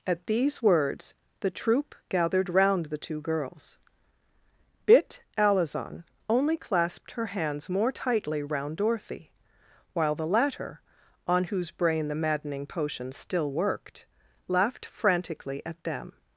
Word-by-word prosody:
At 175 -1 -1
these 250 +5 +1
words 165 -10 +3 0.3
the 195 - 0
troop 240 +10 0 0.2
gathered 185 +1 +2
round 190 -2 +4
the 150 0 -4
two 150 0 -6
girls. 155 -3 -4 1.1
Bit 455 +3 +7 0.2
Alizon 190 -5 +1 0.2
only 275 +8 +3
clasped 175 - -1
her 230 -2 -3
hands 155 -7 -3
more 205 +7 +2
tightly 215 - -1
round 145 +1 -4
Dorothy; 220 +1 -2 0.6
while 155 -4 +1
the 155 +1 -3
latter, 235 - 0 0.5
on 180 +1 +3
whose 180 -2 -3
brain 160 -3 +1
the 150 - -3
maddening 150 -3 -2
potion 145 -5 -4
still 150 +1 -2
worked, 180 +8 -3 0.4
laughed 185 +7 +1
frantically 175 -8 -1
at 165 0 -8
them. - - -5
175 Hz, 130 wpm, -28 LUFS, 150-205 Hz, 1.1 s, Bit